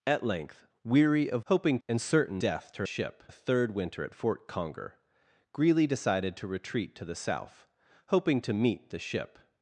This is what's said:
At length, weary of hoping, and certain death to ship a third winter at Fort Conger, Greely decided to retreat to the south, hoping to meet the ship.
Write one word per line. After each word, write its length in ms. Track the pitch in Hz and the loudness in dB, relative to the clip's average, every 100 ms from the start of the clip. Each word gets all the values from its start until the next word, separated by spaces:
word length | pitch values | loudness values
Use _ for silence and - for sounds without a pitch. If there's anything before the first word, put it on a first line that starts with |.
| - | 0
At 160 | 147 | 0
length, 420 | 117 90 73 - _ _ | 0 -2 -6 -16 _ _
weary 460 | 113 135 151 151 139 | 2 4 6 2 0
of 160 | 120 | -4
hoping, 340 | - 185 170 127 - | 0 2 2 0 0
and 120 | 117 | -4
certain 400 | - 160 - 95 | 2 2 2 -2
death 320 | 101 78 - | -2 -2 -8
to 100 | - | -8
ship 400 | 98 - 82 - - | -6 -4 -6 -8 -20
a 40 | |
third 440 | - - 127 120 | -10 0 2 2
winter 300 | 101 87 - | -2 -4 -4
at 120 | 76 | -8
Fort 340 | - 117 98 - | -2 -2 -2 -6
Conger, 520 | 98 80 71 50 _ _ _ _ _ _ | -6 -4 -6 -14 _ _ _ _ _ _
Greely 320 | - 160 160 | 2 4 6
decided 500 | 151 135 117 95 92 | 4 2 0 0 -2
to 120 | 90 98 | -6 -6
retreat 480 | 95 - 127 90 | -6 -4 -4 -4
to 100 | - | -10
the 100 | 85 | -10
south, 520 | 82 - 76 50 - _ _ _ _ _ | -8 -4 -6 -8 -20 _ _ _ _ _
hoping 340 | 185 175 131 | 0 2 0
to 120 | 123 | 0
meet 360 | 104 120 92 _ | 2 2 0 _
the 80 | 87 | -12
ship. 400 | - 92 - - _ _ | -6 -6 -6 -14 _ _